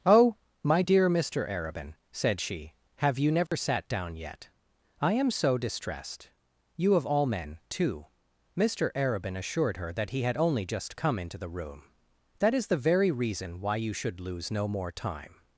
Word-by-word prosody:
'Oh, 225 +5 +9 0.3
my 155 +4 +5
dear 185 0 +6
Mister 170 -2 +1
Arabin,' 80 -5 -6 0.2
said - - +1
she, 80 +1 -5 0.2
'have 140 -3 +2
you 150 +2 +3
never 170 0 +1
sat 135 -5 -1
down 85 -2 -4
yet? 80 -1 -12 0.5
I 175 +9 +3
am 265 +2 +3
so 135 - +2
distressed. 120 -3 -6 0.5
You 195 +3 +4
of 170 -6 +3
all 145 0 +2
men 85 -9 -4
too.' - - -2 0.5
Mister 220 +5 +1
Arabin 110 -9 -1
assured 155 - -1
her 85 -2 -6
that 105 +1 -3
he 135 -1 -2
had 125 0 0
only 150 - +2
just - - -5
come - - 0
into 85 -1 -8
the 90 - -8
room. 75 -4 -9 0.6
'That 215 +5 +4
is 255 -5 0
the 180 - +3
very 180 +7 +4
reason 95 - -3
why 105 +1 0
you 110 0 -2
should 90 -2 -5
lose 90 +1 -6
no 105 -1 -1
more 95 -4 -4
time. - - -8
120 Hz, 180 wpm, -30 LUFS, -, 0.6 s, Oh